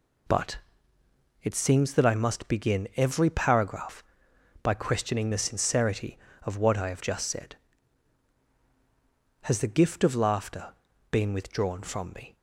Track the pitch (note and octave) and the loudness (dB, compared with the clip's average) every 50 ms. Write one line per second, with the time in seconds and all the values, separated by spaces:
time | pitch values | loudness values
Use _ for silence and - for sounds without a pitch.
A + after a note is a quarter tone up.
0 | _ _ _ _ _ - - F#2 - - - - - _ _ _ _ _ _ _ | _ _ _ _ _ 0 0 0 0 -4 -12 -14 -14 _ _ _ _ _ _ _
1 | _ _ _ _ _ _ _ _ - A2 - - - - C3+ C3+ C#3+ C3+ - - | _ _ _ _ _ _ _ _ -8 -6 -4 -2 2 4 4 4 4 4 4 4
2 | C3 A#2+ A2 G#2+ A2+ A#2 G#2+ - - _ A#2 G#2 - A#2 G2+ F#2+ G2 - - - | 4 4 4 4 0 0 -2 -4 -4 _ -4 0 0 0 0 0 -2 -4 0 0
3 | C3 B2+ C3 - E3 D#3+ D#3+ - - - B2+ A2+ G#2 F#2+ - F#2+ - - - - | 0 0 2 2 2 2 2 0 2 4 4 4 2 0 -6 -10 -12 -12 -14 -16
4 | _ _ _ _ _ _ _ _ _ _ _ - _ A#2 G#2 - - - B2+ - | _ _ _ _ _ _ _ _ _ _ _ -4 _ -2 -2 0 -2 -2 -2 -2
5 | - - B2+ A2+ A2 A2 G#2+ G2+ - - - G2+ - - - B2 A#2 A2 F#2+ - | -2 -4 -2 -2 0 -2 -2 -2 -2 -4 -4 -4 -4 0 0 2 2 0 -2 -4
6 | - - - _ - - - _ - - G2 G2+ G#2 A2 G#2+ G#2 F#2+ F#2 F#2 - | -8 -12 -12 _ -20 -20 -20 _ -10 -8 -4 2 2 2 2 2 -2 -4 -6 -6
7 | - - F#2 - - - - - - - - _ _ _ _ _ _ _ _ _ | -6 -6 -4 -4 -6 -6 -8 -8 -10 -14 -20 _ _ _ _ _ _ _ _ _
8 | _ _ _ _ _ _ _ _ _ _ _ _ _ _ _ _ _ _ _ _ | _ _ _ _ _ _ _ _ _ _ _ _ _ _ _ _ _ _ _ _
9 | _ _ _ _ _ _ _ _ - - A#2 - - A2 - - E3+ - - - | _ _ _ _ _ _ _ _ -2 -2 0 0 0 0 4 4 4 4 4 0
10 | - D#3 B2+ A#2+ A2 G#2+ G#2 G2 - - - F#2 - - - _ _ _ _ _ | 0 2 2 2 2 2 2 0 -2 -10 -14 -14 -14 -16 -20 _ _ _ _ _
11 | _ _ - A2 G#2 G2+ G2 F#2+ - - - - G#2 F#2 F2+ F#2 G2+ - - G#2 | _ _ 0 0 0 0 -2 -4 -6 -6 -2 -2 -2 -2 -2 -6 -10 -8 -8 -8
12 | F2+ F2+ E2+ - - - _ _ | -8 -8 -12 -16 -18 -18 _ _